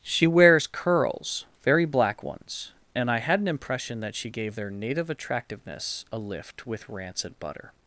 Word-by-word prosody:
She 165 Hz, -, +3 dB
wears 165 Hz, -3 st, +9 dB
curls 175 Hz, +3 st, -1 dB, 0.2 s
very 155 Hz, +6 st, +5 dB
black 135 Hz, -6 st, +1 dB
ones, -, -, -10 dB, 0.2 s
and 125 Hz, -1 st, 0 dB
I 120 Hz, -1 st, +2 dB
had 165 Hz, -, +2 dB
an 205 Hz, -, -2 dB
impression 130 Hz, -6 st, -5 dB
that 105 Hz, -1 st, -7 dB
she 120 Hz, -, -6 dB
gave 110 Hz, -2 st, -7 dB
their 105 Hz, -2 st, -7 dB
native 130 Hz, +12 st, -4 dB
attractiveness 155 Hz, -, -7 dB
a 110 Hz, -, -6 dB
lift 100 Hz, -3 st, -11 dB
with 110 Hz, -2 st, -9 dB
rancid 95 Hz, -3 st, -8 dB
butter. -, -, -12 dB
125 Hz, 170 wpm, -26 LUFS, 110-165 Hz, 0.2 s, wears